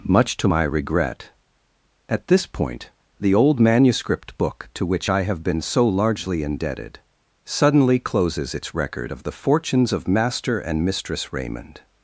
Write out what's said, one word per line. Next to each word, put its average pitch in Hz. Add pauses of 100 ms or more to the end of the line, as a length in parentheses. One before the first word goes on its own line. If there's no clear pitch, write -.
Much 110
to -
my 82
regret, 76 (760)
at -
this 185
point, 62 (300)
the 98
old 135
manuscript 117
book -
to 92
which 90
I 95
have 90
been 82
so 123
largely 95
indebted, 71 (440)
suddenly 139
closes 82
its -
record 69
of 67
the 80
fortunes 131
of 90
Master 113
and 80
Mistress -
Raymond. 62 (240)